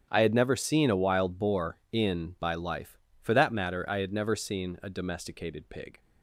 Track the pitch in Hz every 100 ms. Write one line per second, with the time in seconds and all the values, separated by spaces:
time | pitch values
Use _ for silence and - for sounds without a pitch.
0 | _ 104 110 113 127 127 - 151 143 98
1 | 95 95 95 90 104 98 82 - _ 113
2 | 104 87 82 - 85 85 85 76 - -
3 | _ - - - 147 113 90 90 - 101
4 | 98 101 107 107 - 101 92 87 101 92
5 | 90 87 - - 85 78 - - - -
6 | _ _